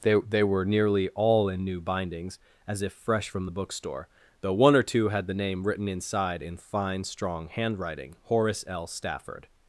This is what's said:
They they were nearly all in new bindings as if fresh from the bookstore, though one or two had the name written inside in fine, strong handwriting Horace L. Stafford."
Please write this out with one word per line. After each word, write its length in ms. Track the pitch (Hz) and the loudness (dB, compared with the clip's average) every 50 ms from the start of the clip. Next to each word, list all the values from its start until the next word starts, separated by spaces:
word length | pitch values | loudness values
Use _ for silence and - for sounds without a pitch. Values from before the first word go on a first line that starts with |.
They 140 | - 113 107 104 - 107 | 4 6 4 4 4 2
they 140 | 107 107 104 | 2 2 4
were 220 | 101 98 95 92 | 4 4 2 2
nearly 440 | 98 104 107 107 104 101 98 92 92 | 2 2 4 4 4 4 2 0 0
all 380 | _ 98 107 113 113 110 104 | _ 0 4 4 6 6 4
in 160 | 98 92 92 95 | 2 0 -2 -4
new 160 | 95 92 90 | -4 -4 -4
bindings 600 | 85 95 92 92 95 87 82 82 87 92 - _ _ _ _ _ _ | -4 -4 -4 -2 -4 -6 -8 -8 -10 -10 -12 _ _ _ _ _ _
as 140 | - 104 98 | -8 -6 -4
if 100 | 98 95 | -4 -6
fresh 380 | - - - - 113 107 104 | -6 -6 -2 0 0 0 0
from 200 | - - 98 92 | -4 -6 -6 -6
the 60 | 92 | -4
bookstore, 580 | 87 98 95 - - - - 85 69 65 - _ _ _ _ _ _ _ | -4 -6 -6 -6 -8 -8 -8 -8 -8 -8 -10 _ _ _ _ _ _ _
though 100 | - 95 | -2 0
one 220 | 95 101 131 143 143 | 4 6 8 8 8
or 80 | 135 | 8
two 260 | 117 - - 117 110 104 | 4 4 2 2 2 2
had 180 | 104 101 92 | 0 -2 -2
the 80 | 95 95 | -2 -4
name 280 | 98 101 98 95 92 | -2 -2 -2 -2 -2
written 260 | 95 104 - - 104 101 | -2 -2 -2 0 -2 -2
inside 540 | 95 90 - - - 101 95 90 87 85 | -2 -4 -6 -4 -2 -2 0 -2 -2 -4
in 160 | 71 82 87 87 | -6 -8 -10 -12
fine, 440 | - - - 104 98 95 95 95 92 | -12 -4 -4 -2 -2 0 -2 -4 -6
strong 440 | - - - 104 92 85 82 82 82 | -6 -6 -4 -4 -4 -2 -4 -6 -6
handwriting 680 | - 117 113 113 110 92 90 85 78 71 65 67 80 _ | -4 -4 -2 -2 -2 -4 -4 -6 -6 -8 -12 -14 -16 _
Horace 420 | _ - 117 113 110 110 98 - - | _ 0 2 2 2 2 0 -4 -8
L. 220 | - 92 85 85 - | -8 -8 -8 -8 -8
Stafford." 580 | - - - 87 78 69 - - - - - _ _ _ _ | -10 -8 -6 -6 -6 -6 -8 -12 -14 -14 -16 _ _ _ _